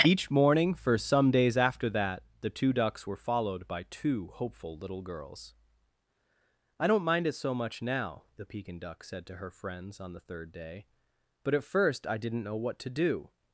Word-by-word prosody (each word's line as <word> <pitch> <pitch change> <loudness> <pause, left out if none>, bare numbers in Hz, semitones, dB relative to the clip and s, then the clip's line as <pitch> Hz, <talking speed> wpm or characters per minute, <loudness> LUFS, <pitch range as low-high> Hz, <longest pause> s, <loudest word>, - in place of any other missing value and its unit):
Each 180 +2 +5
morning 145 +6 +6
for 125 -8 +2
some 135 +6 +5
days 125 -2 +5
after 125 -1 +3
that, 100 -3 -2 0.2
the 110 - -2
two 135 +4 +1
Ducks 115 -6 -1
were 100 0 -6
followed 100 -7 -2
by 85 -1 -6
two 125 - -3
hopeful 110 -10 -8
Little 95 +2 -9
Girls. 75 -8 -12 1.2
"I - - +1
don't 215 -3 +4
mind 165 +1 +2
it 155 - 0
so 135 -3 -3
much 115 -2 -5
now," 130 +2 -3
the - - -12
Pekin 95 -4 -11
Duck 85 -1 -13
said 90 -2 -11
to 95 - -13
her 95 0 -10
friends 95 +1 -11
on 90 -2 -11
the - - -14
third 80 -2 -13
day, 85 +4 -13 0.6
"but 140 - 0
at 145 - +2
first 190 -9 +1
I - - -1
didn't 115 +1 -5
know 105 +1 -6
what 115 +3 -4
to - - -8
do. 155 +7 -1
110 Hz, 195 wpm, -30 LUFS, 95-135 Hz, 1.2 s, morning